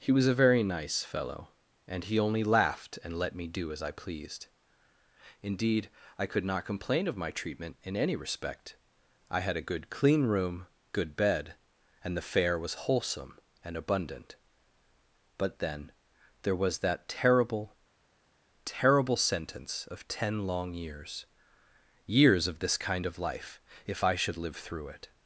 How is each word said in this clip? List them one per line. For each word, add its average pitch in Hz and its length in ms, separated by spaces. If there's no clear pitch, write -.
He - 100
was 131 140
a 131 180
very 123 200
nice 85 400
fellow - 460
and 92 180
he 107 120
only 107 260
laughed 104 600
and 82 160
let 90 160
me 85 100
do 82 260
as 76 120
I 73 80
pleased. - 560
Indeed, 104 480
I 98 80
could 98 180
not 95 220
complain 127 420
of 107 140
my 80 80
treatment 78 540
in 95 120
any 139 200
respect; - 600
I 92 120
had 92 140
a 80 120
good 80 240
clean 147 320
room, 92 420
good 82 240
bed, 98 380
and 90 140
the 82 100
fare 87 300
was - 280
wholesome 69 520
and 87 140
abundant. 80 640
But 95 220
then, 73 320
there 98 120
was 92 220
that - 320
terrible, 120 640
terrible 131 520
sentence - 720
of - 180
ten 107 380
long 90 260
years 78 540
years 107 400
of 85 140
this - 180
kind 92 280
of 87 140
life, 73 400
if 98 200
I 92 100
should 85 240
live 82 200
through 76 320
it. - 220